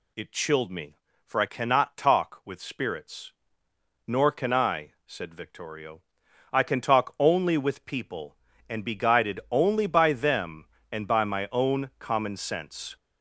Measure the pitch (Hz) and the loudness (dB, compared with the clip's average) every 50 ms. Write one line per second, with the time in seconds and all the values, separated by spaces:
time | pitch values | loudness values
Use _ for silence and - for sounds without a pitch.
0 | _ _ _ - 104 _ - - - - 147 131 120 90 92 87 76 73 _ _ | _ _ _ -12 -12 _ -6 -6 0 0 2 0 0 -2 -6 -10 -10 -12 _ _
1 | _ _ _ _ _ _ - 110 104 98 - - 117 120 127 139 139 - _ - | _ _ _ _ _ _ 0 0 0 0 -2 -6 -2 2 2 2 2 0 _ 0
2 | - 143 127 98 82 _ - - _ 101 92 - - - - - 135 117 90 78 | 4 4 4 4 2 _ -12 -18 _ -14 -12 -12 -12 -16 -8 -6 -4 -4 -4 -6
3 | - - - - - - _ _ _ _ _ _ _ _ _ _ _ _ _ _ | -10 -14 -16 -16 -16 -18 _ _ _ _ _ _ _ _ _ _ _ _ _ _
4 | _ - 117 131 143 147 - - 139 120 123 131 123 107 87 78 76 76 _ _ | _ -4 0 2 2 2 2 0 -2 0 2 2 2 2 0 -4 -8 -14 _ _
5 | _ _ - - 92 85 82 82 82 _ - - 87 80 78 80 78 78 80 85 | _ _ -12 -12 -10 -10 -10 -14 -16 _ -14 -16 -14 -14 -12 -14 -14 -16 -16 -18
6 | _ _ _ _ _ _ _ _ _ _ - 135 131 - 143 127 - - 139 131 | _ _ _ _ _ _ _ _ _ _ 0 0 0 2 -2 -2 4 6 4 4
7 | - - _ - 143 156 170 185 185 175 165 147 131 139 135 - _ - 147 123 | 4 2 _ 4 4 4 4 4 2 0 0 2 0 -2 -4 -4 _ -8 -8 -8
8 | 104 _ 87 82 76 71 _ _ _ _ _ _ _ - 117 110 98 120 110 95 | -8 _ -10 -10 -10 -12 _ _ _ _ _ _ _ -8 -8 -6 -4 -6 -4 0
9 | 120 113 120 120 110 104 95 95 - - 120 131 165 202 214 214 214 185 147 170 | 2 4 4 4 4 2 -4 -6 -8 -2 2 2 2 2 2 0 -2 2 4 4
10 | 165 156 147 117 135 147 139 110 90 82 80 78 - _ _ _ _ _ 113 107 | 4 4 2 0 0 0 0 0 -2 -6 -10 -14 -18 _ _ _ _ _ -6 -6
11 | 107 98 117 110 107 104 101 98 101 - - 123 131 135 135 135 139 131 _ _ | -2 2 2 2 2 0 -2 -4 -4 -2 0 0 0 2 0 -2 -4 -8 _ _
12 | - - 117 107 107 104 101 92 - - 110 85 76 73 - - - - - _ | -4 -2 0 0 0 -2 -6 -8 -6 -6 -6 -8 -8 -10 -14 -14 -14 -14 -16 _
13 | _ _ _ _ | _ _ _ _